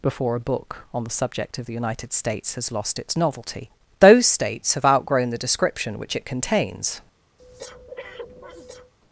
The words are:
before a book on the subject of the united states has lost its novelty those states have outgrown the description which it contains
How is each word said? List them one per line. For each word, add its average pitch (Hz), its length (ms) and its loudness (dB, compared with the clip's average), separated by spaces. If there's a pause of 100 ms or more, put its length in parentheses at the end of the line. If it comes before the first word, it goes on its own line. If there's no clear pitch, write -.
before 123 340 -2
a 120 40 -4
book - 460 -6 (100)
on 120 80 -2
the 110 80 -8
subject - 480 -4
of 120 80 -10
the 117 60 -10
united 117 380 -6
states - 440 -4
has 120 160 -6
lost 110 280 -4
its - 200 -4
novelty 135 520 -4 (300)
those 226 260 12
states - 480 -2
have 143 120 0
outgrown 131 440 2
the 120 80 -4
description - 600 -2
which 107 180 -8
it - 80 -6
contains 127 800 -2 (2000)